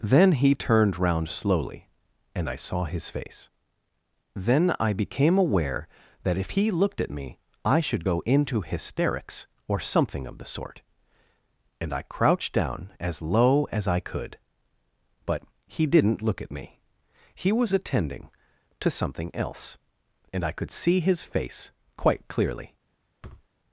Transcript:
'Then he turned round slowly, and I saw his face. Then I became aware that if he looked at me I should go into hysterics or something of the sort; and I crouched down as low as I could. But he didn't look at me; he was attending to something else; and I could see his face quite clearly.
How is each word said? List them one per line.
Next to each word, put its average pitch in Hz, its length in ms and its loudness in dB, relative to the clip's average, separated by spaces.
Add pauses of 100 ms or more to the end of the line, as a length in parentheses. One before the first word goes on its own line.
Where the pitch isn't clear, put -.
'Then 147 280 6
he 139 240 4
turned 110 420 4
round 85 320 0
slowly, - 560 -2 (480)
and 82 160 -4
I 65 60 -6
saw 90 300 -2
his 85 220 -6
face. - 420 -10 (840)
Then 131 460 2
I 107 140 0
became 135 440 2
aware 82 500 0 (360)
that 90 160 0
if 98 120 -6
he 208 200 2
looked 185 300 -2
at - 100 -4
me 139 260 -10 (260)
I 135 180 2
should 98 220 -2
go 87 200 0
into 131 400 2
hysterics - 840 -4 (200)
or 101 140 0
something 101 440 0
of 53 140 -12
the - 60 -14
sort; - 380 -10 (1000)
and 78 120 -4
I 69 100 -4
crouched - 500 0
down 80 480 -2
as 85 200 -4
low 123 520 4
as 98 160 0
I 90 100 2
could. - 400 -8 (880)
But 80 180 -2 (240)
he - 180 -2
didn't 120 380 4
look 110 180 -2
at - 120 -10
me; - 260 -10 (560)
he - 160 0
was 220 220 2
attending 82 580 -2 (480)
to 160 120 0
something 85 440 -4
else; - 420 -6 (560)
and 90 120 -2
I 78 80 -2
could - 180 -6
see 180 300 2
his 170 220 0
face - 500 -6 (240)
quite - 320 0
clearly. 62 440 -2 (1000)